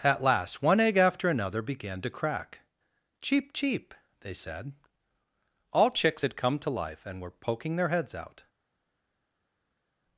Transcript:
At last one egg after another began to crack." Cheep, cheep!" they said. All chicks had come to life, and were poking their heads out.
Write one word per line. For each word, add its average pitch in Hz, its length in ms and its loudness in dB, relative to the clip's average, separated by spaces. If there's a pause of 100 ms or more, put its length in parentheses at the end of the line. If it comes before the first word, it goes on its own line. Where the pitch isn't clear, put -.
At 139 200 2
last 113 400 2
one 175 160 6
egg 220 180 4
after 185 320 4
another 107 320 0
began 104 400 -6
to 117 80 -4
crack." - 520 -6 (600)
Cheep, 277 320 -2
cheep!" - 400 -4 (280)
they 98 120 -10
said. 92 400 -8 (960)
All 208 200 6
chicks - 320 0
had 131 160 -2
come 127 220 0
to 151 100 -2
life, 82 360 -6
and 95 160 -10
were 90 100 -8
poking 120 440 -4
their 175 140 0
heads 165 260 -2
out. - 280 -12 (1700)